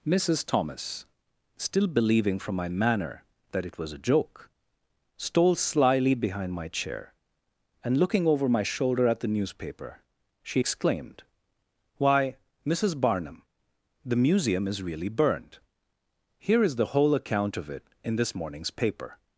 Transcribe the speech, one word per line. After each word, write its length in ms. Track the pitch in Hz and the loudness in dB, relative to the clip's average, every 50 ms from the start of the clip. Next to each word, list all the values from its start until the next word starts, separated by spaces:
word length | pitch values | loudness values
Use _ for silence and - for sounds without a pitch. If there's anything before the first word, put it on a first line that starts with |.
| _ | _
Missus 400 | 151 175 196 - - 165 - - | 0 0 0 2 0 0 -2 0
Thomas, 640 | - - 107 85 76 65 - - - - - - _ _ _ _ _ _ _ _ _ _ | 0 0 0 0 -2 -6 -10 -12 -12 -12 -14 -16 _ _ _ _ _ _ _ _ _ _
still 280 | - - - - 196 208 | -10 -10 -2 0 0 0
believing 540 | 185 147 120 113 110 113 113 101 101 95 95 | 2 2 2 4 4 4 4 4 2 -2 -2
from 160 | - - 98 | -4 -4 -4
my 120 | 90 87 | -4 -2
manner 560 | 87 90 92 110 117 117 107 85 69 58 - _ _ _ _ _ _ | -2 -2 0 2 2 2 0 -2 -6 -8 -12 _ _ _ _ _ _
that 160 | - 95 87 | -6 -6 -6
it 100 | 90 - | -6 -8
was 160 | - 82 76 76 | -8 -8 -8 -8
a 60 | 71 | -4
joke, 500 | 73 117 135 156 - - _ - - _ _ _ _ _ _ _ _ _ _ _ _ _ _ | 0 2 2 2 2 -2 _ -20 -20 _ _ _ _ _ _ _ _ _ _ _ _ _ _
stole 380 | _ - - - 170 170 180 175 | _ -12 -2 2 4 4 4 2
slyly 640 | - - - - 151 135 127 135 135 127 131 135 | 0 -2 -2 2 4 4 4 4 4 4 2 2
behind 380 | 123 113 101 92 98 95 90 90 | 2 0 -4 -2 -4 -4 -4 -4
my 140 | 85 80 | -6 -6
chair, 460 | 82 - - - - 60 52 - - _ _ _ _ _ _ _ _ _ _ _ _ _ _ - | -6 -8 -8 -6 -6 -8 -8 -10 -14 _ _ _ _ _ _ _ _ _ _ _ _ _ _ -4
and 160 | 123 127 139 | 0 2 2
looking 260 | 175 - - 196 170 | 2 2 2 2 4
over 240 | 160 151 139 139 127 | 4 2 4 2 2
my 140 | 120 110 101 | 2 2 0
shoulder 440 | - - - 139 127 127 127 127 | -2 -2 -2 0 0 2 2 2
at 120 | 117 113 - | 2 2 0
the 80 | - | -2
newspaper, 720 | 110 107 107 101 92 - _ - 76 - - 67 60 - - _ _ _ _ _ _ _ _ | -2 0 0 -2 -4 -6 _ -10 -10 -8 -10 -14 -14 -14 -18 _ _ _ _ _ _ _ _
she 180 | _ - - | _ -4 -2
exclaimed: 680 | 135 123 - - _ - 170 113 76 127 107 - - - _ _ _ _ _ _ _ _ _ _ _ _ _ _ | 0 0 0 -4 _ 0 0 0 -2 -6 -12 -18 -20 -20 _ _ _ _ _ _ _ _ _ _ _ _ _ _
"Why, 400 | _ 139 139 139 139 135 131 123 _ _ _ _ _ | _ 2 4 4 4 0 -2 -6 _ _ _ _ _
Missus 320 | _ 143 165 - 214 202 160 | _ -2 -2 0 0 -2 0
Barnum, 480 | 139 123 120 101 92 82 71 - - _ _ _ _ _ _ _ _ _ _ _ _ _ | 2 2 2 2 0 -2 -8 -12 -18 _ _ _ _ _ _ _ _ _ _ _ _ _
the 100 | 127 120 | -2 0
Museum 540 | 117 123 143 185 202 156 117 92 90 101 95 | 2 4 4 2 2 2 0 0 0 0 -2
is 140 | 104 98 | -4 -4
really 260 | 92 90 80 78 85 101 | -6 -6 -6 -4 -6 -4
burned. 500 | 110 113 156 135 90 65 - - - - _ _ _ _ _ _ _ _ _ _ _ _ _ _ _ | 0 0 0 0 0 -2 -8 -16 -20 -20 _ _ _ _ _ _ _ _ _ _ _ _ _ _ _
Here 260 | _ - - 214 240 | _ -2 0 2 2
is 140 | 226 170 131 | 2 2 2
the 180 | 117 113 - - | 0 -2 2 4
whole 180 | 143 147 147 | 4 4 4
account 440 | 147 127 - - 113 101 104 101 - | 2 0 0 -2 0 0 0 -2 -4
of 120 | 98 78 73 | -6 -8 -8
it 140 | 71 65 _ _ _ _ - | -12 -12 _ _ _ _ -6
in 100 | 117 113 | -4 0
this 220 | 107 120 - - | 0 -2 -2 -2
morning's 340 | 95 80 76 73 73 - - | -8 -8 -8 -8 -10 -12 -12
paper." 480 | _ - 123 107 - - 62 58 - _ _ _ _ | _ -2 -2 -2 -2 -6 -14 -14 -14 _ _ _ _